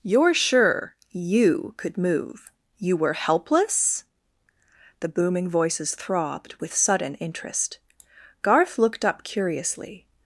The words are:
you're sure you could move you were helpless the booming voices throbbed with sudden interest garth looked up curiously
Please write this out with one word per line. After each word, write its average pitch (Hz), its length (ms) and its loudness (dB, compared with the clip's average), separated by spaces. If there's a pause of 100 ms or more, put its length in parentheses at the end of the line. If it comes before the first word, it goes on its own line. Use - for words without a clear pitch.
you're 269 300 4
sure - 600 2 (160)
you 180 640 2
could - 200 -8
move - 540 -4 (260)
you 180 200 0
were 156 160 0
helpless - 920 0 (960)
the 170 100 -6
booming 180 400 0
voices 165 460 0
throbbed 160 600 -6
with - 180 -10
sudden 180 420 0
interest - 640 -8 (640)
garth 254 360 4
looked 226 280 0
up - 180 0
curiously - 840 -6 (180)